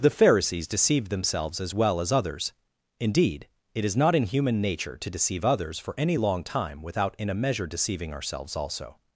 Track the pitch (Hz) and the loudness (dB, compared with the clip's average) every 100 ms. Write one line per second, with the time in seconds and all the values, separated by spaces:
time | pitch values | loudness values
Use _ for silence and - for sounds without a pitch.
0 | 139 - 214 107 - 87 80 107 - 147 | 2 6 8 8 4 -4 -2 0 2 2
1 | 101 98 90 87 80 85 92 98 110 85 | 0 -2 0 -2 -4 -4 -4 2 2 2
2 | 87 135 90 73 - _ _ _ _ _ | 2 0 0 -6 -8 _ _ _ _ _
3 | 117 123 139 73 - _ _ 117 104 101 | 0 4 2 0 -14 _ _ -2 0 2
4 | 156 170 104 135 139 110 101 82 - 62 | 4 4 2 0 2 2 0 -2 -6 -8
5 | 101 85 - 90 107 131 80 82 - - | -8 -4 -2 0 0 0 -4 -8 -10 -4
6 | 160 156 107 92 87 135 85 71 80 107 | -2 0 0 -2 -4 -4 -4 -8 -8 -2
7 | 98 - 104 98 135 117 85 80 - 90 | -2 -2 -4 -2 -2 -2 -4 -4 -4 -4
8 | 82 71 - 69 73 80 73 - 62 - | -6 -8 -8 -8 -8 -6 -6 -8 -12 -16
9 | _ | _